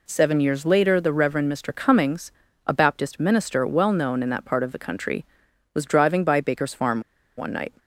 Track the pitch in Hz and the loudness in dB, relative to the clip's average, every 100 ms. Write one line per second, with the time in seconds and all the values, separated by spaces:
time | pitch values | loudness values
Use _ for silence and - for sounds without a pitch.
0 | - - 151 151 139 139 156 196 190 185 | -8 0 2 4 2 0 2 2 4 2
1 | 170 151 147 147 143 143 - - - 247 | 2 2 0 0 -2 -4 -8 -2 2 4
2 | 139 160 - _ _ _ - 147 151 - | 2 -4 -10 _ _ _ -4 2 2 2
3 | 143 - 202 220 - 131 127 147 208 190 | -8 -2 0 0 0 -4 -2 0 0 0
4 | 135 127 123 123 - 127 127 - - 87 | -2 -2 -4 -6 -2 -4 -2 -8 -10 -8
5 | - - - _ _ _ _ 151 147 151 | -6 -8 -10 _ _ _ _ -8 0 2
6 | 151 180 165 143 139 127 139 - 127 117 | 4 2 0 0 0 -4 -6 -2 -2 -2
7 | - _ _ - 80 80 - _ | -6 _ _ -12 -8 -8 -10 _